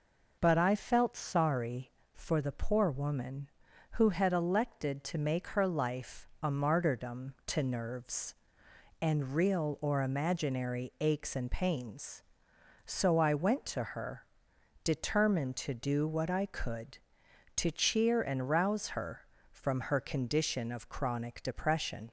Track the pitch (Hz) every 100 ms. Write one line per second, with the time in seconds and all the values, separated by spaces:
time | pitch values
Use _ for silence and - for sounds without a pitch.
0 | _ _ _ _ 170 165 185 208 - 240
1 | 240 - - 175 160 131 117 123 131 _
2 | _ - - 160 143 - - 214 190 135
3 | 143 143 127 135 139 _ _ - - -
4 | 220 170 190 175 170 196 240 - 147 139
5 | - 160 147 170 - 208 190 160 123 127
6 | 127 - - - 147 139 143 170 165 123
7 | 123 120 135 - - - 131 123 117 123
8 | - - - - _ _ - - - _
9 | 160 151 135 143 196 185 151 143 147 143
10 | 131 139 160 180 147 131 123 123 127 _
11 | 156 151 - 135 123 - 185 147 170 -
12 | - - _ _ _ _ - - - -
13 | 185 165 156 147 180 269 - - 113 -
14 | 113 117 _ _ _ _ _ _ - 156
15 | - 208 214 190 131 127 - 120 139 143
16 | 156 160 160 185 202 - - 117 117 -
17 | _ _ _ - - - 170 - - 220
18 | 226 233 - 131 127 160 190 208 - -
19 | 87 - - _ - - - 131 120 139
20 | - 139 120 151 - - 117 120 - -
21 | 127 120 117 - - - 156 156 - 87
22 | 113